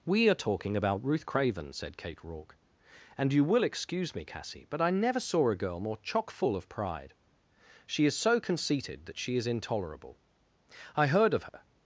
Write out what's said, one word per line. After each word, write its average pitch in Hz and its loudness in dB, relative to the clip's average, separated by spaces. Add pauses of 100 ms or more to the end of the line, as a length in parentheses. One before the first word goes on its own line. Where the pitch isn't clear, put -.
"We 214 6
are 156 2
talking 101 0
about 101 2
Ruth 147 0
Craven," 92 0
said 73 -10
Kate - -10
Rourke; 80 -12 (640)
"and 139 2
you 143 6
will 214 4
excuse - -4
me, 80 -8
Cassie, - -12
but 151 -2
I 170 4
never 226 2
saw 147 2
a 104 0
girl 92 -4
more 107 -4
chock - -4
full 117 0
of 90 -8
pride. 82 -6 (720)
She - 2
is 143 2
so 220 2
conceited 120 -2
that - -12
she 123 -4
is 117 0
intolerable." 101 -4 (760)
"I 151 6
heard 175 4
of 101 0
her - -16 (240)